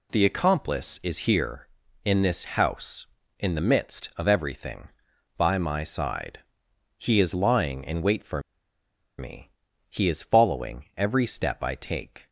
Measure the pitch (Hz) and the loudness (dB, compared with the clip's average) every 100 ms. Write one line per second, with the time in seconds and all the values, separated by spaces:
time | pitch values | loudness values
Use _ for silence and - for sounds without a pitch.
0 | _ 107 98 - 185 180 - 69 - - | _ 2 2 4 2 2 0 -2 -2 -2
1 | 90 - - 95 60 57 - _ _ _ | -2 -2 2 0 0 -8 -18 _ _ _
2 | 104 98 95 85 - - 78 - - - | 0 2 2 0 -4 0 0 0 -10 -10
3 | - _ _ _ 95 80 95 135 - - | -12 _ _ _ -2 0 2 0 0 -6
4 | - - 87 101 73 65 65 50 - _ | -6 -2 2 2 0 -8 -12 -12 -18 _
5 | _ _ _ - 85 95 82 73 80 - | _ _ _ 0 2 2 0 -2 -2 -2
6 | 71 50 50 - _ _ _ _ _ _ | -2 -4 -10 -16 _ _ _ _ _ _
7 | - 107 90 92 101 123 76 67 69 82 | 2 4 4 2 2 2 0 -4 -4 -2
8 | 90 107 - 73 - _ _ _ _ _ | 0 0 -2 -8 -8 _ _ _ _ _
9 | _ - 65 - - _ _ _ _ - | _ -14 -12 -14 -20 _ _ _ _ 0
10 | 92 78 - 113 113 65 58 60 - - | 0 0 4 4 4 0 -6 -10 -16 -4
11 | 104 131 123 - 73 58 64 67 - 76 | 0 0 -2 -2 -4 -2 -6 -6 -6 -6
12 | - - - | -6 -20 -20